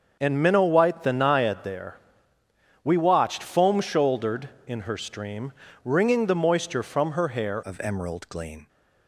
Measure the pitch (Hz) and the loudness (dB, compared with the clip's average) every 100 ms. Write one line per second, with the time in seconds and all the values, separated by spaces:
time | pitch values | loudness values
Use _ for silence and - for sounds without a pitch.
0 | _ _ 143 139 165 202 185 160 170 170 | _ _ -2 2 4 4 6 6 4 2
1 | 135 127 135 143 113 95 98 92 92 - | -2 2 2 4 2 -2 -8 -10 -12 -16
2 | _ _ _ _ _ _ _ _ 180 175 | _ _ _ _ _ _ _ _ 0 2
3 | 170 175 123 - - 175 185 202 - 160 | 4 4 2 -4 -2 2 2 2 0 0
4 | 143 127 110 120 135 - - 117 104 104 | 2 0 -4 -6 -10 -18 -10 -10 -6 -8
5 | - - 104 104 135 - - - 123 156 | -8 -10 -10 -8 -10 -14 -20 -14 -2 2
6 | 226 240 214 175 165 170 - 127 - 143 | 2 2 0 2 2 0 -2 -6 -4 -2
7 | 156 151 170 120 107 104 98 92 107 98 | -2 -2 -4 -2 -4 -6 -8 -8 -4 -4
8 | 87 85 - 85 80 78 78 _ _ _ | -4 -8 -10 -10 -10 -12 -20 _ _ _